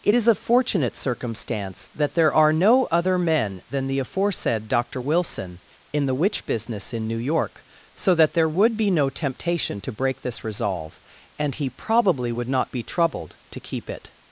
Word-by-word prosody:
It 205 - +4
is 235 -1 +4
a 230 - +7
fortunate 220 - +1
circumstance 115 -6 -5
that 150 -1 -1
there 160 -4 +4
are 155 0 +6
no 225 +11 +5
other 180 +2 +2
men 150 - 0
than 135 -1 -2
the 135 0 0
aforesaid 135 - -1
Doctor 125 +1 0
Wilson, 130 - -2 0.3
in 145 -1 0
the 130 -1 +1
witch 180 +10 0
business 110 -1 -4
in 115 -1 -2
New 115 +1 -2
York, 140 +8 -2 0.3
so 185 -3 +2
that 160 -2 +4
there 165 -1 +3
would 210 +8 +3
be 210 -3 +2
no 145 -6 +3
temptation 145 -4 -2
to 130 - -5
break 130 +3 -2
this 125 -2 -5
resolve, 100 -7 -4 0.4
and 145 -3 -1
he 140 -3 -2
probably 170 - +1
would 120 +1 -3
not 130 -1 0
be 125 -3 -4
troubled 165 +3 -1 0.2
to - - -7
keep - - -7
it. - - -9
140 Hz, 185 wpm, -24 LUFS, 120-175 Hz, 0.4 s, a